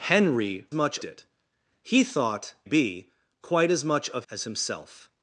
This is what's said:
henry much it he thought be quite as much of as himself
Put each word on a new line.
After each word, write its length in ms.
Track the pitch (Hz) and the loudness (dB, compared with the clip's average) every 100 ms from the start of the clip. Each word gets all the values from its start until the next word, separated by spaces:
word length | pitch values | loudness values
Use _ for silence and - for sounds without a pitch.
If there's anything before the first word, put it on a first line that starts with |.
henry 600 | - 185 190 120 101 95 - | 4 4 6 2 -2 -6 -8
much 260 | 156 147 - | -4 -2 -4
it 200 | 85 - _ _ _ _ _ _ | -10 -14 _ _ _ _ _ _
he 220 | - 262 | 2 2
thought 500 | 247 151 117 104 - _ | 4 0 0 -2 -10 _
be 460 | - 156 117 90 - _ _ _ | 0 2 2 -4 -16 _ _ _
quite 260 | - 170 170 | -2 2 2
as 140 | 170 | 2
much 260 | 151 147 - | 0 -2 -2
of 160 | 123 - | -8 -10
as 120 | 104 | -10
himself 680 | 113 107 - 87 78 - - _ | -8 -6 -6 -8 -10 -20 -20 _